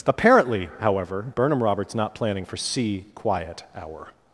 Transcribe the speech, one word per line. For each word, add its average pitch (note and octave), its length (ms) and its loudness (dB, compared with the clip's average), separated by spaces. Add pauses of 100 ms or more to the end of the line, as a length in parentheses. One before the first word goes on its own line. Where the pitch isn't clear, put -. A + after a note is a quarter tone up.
Apparently, B2 600 4 (100)
however, G2 420 0
Burnham C3 400 0
Roberts G2+ 320 0
not G#2+ 200 -2
planning G2 320 -2
for - 100 -10
c' G#2 580 -2
quiet E2+ 500 -4 (120)
hour. D#2 360 -14 (220)